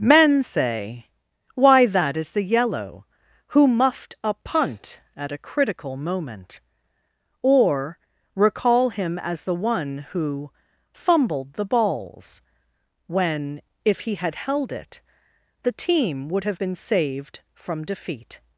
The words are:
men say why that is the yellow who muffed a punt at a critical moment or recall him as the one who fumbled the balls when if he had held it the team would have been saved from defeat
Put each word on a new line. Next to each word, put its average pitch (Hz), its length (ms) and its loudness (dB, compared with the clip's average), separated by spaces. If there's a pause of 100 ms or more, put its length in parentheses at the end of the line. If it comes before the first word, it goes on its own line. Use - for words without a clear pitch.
men 285 380 6
say 117 680 -2 (460)
why 262 300 8
that 175 300 0
is 160 160 -4
the 208 120 -2
yellow 180 640 -2 (440)
who 285 180 6
muffed 247 560 0
a 214 100 -2
punt - 680 -6 (160)
at 143 160 -8
a 147 40 -8
critical 190 600 -4
moment 143 640 -8 (800)
or 175 580 2 (360)
recall 240 560 2
him 175 280 -4
as 170 260 -6
the 185 100 -2
one 165 560 -4
who 147 400 -4 (420)
fumbled 170 600 0
the 208 100 -4
balls 170 800 -4 (640)
when 151 560 -2 (240)
if 202 140 0
he 214 160 -6
had 170 180 -4
held 285 360 -4
it - 300 -12 (600)
the 240 100 0
team 170 560 -2
would 185 160 -2
have 196 160 -4
been 185 160 -4
saved 143 680 -4 (120)
from 156 320 -8
defeat 151 560 -10 (160)